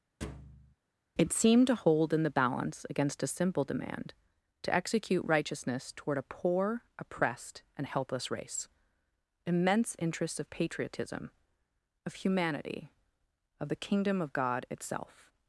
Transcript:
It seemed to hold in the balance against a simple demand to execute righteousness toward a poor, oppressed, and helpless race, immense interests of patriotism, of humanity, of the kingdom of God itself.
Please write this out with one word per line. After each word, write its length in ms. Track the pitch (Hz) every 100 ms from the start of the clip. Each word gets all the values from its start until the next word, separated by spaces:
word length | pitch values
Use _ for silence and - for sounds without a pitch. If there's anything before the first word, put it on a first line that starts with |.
| _ _ - 69 - - - _ _ _ _ -
It 160 | 170
seemed 320 | - 226 233 254
to 100 | 226
hold 380 | 170 156 160
in 80 | 160
the 80 | 156
balance 560 | 139 123 135 147 - -
against 320 | 143 143 -
a 40 | -
simple 360 | - 180 160
demand 500 | 135 - - - - - _ _ _ _
to 120 | -
execute 520 | 175 - 226 - 180 -
righteousness 640 | 156 151 147 - 127 - -
toward 240 | - 135
a 160 | - -
poor, 480 | 180 180 196 233 _ -
oppressed, 640 | - - 131 123 - - _ -
and 120 | 135
helpless 420 | 139 131 127 -
race, 380 | 110 - - - _ _ _ _ _ _ _
immense 520 | - 175 185 214 233 -
interests 420 | 165 - 165 -
of 120 | 147
patriotism, 800 | - 165 - 123 - - - - _ _ _ _ _ _ _ -
of 100 | -
humanity, 760 | 196 190 165 147 - - 160 _ _ _ _ _ _ _
of 100 | 147
the 80 | -
kingdom 440 | - 202 196 190
of 140 | 151
God 320 | - 127 123 -
itself. 640 | - - - - - - _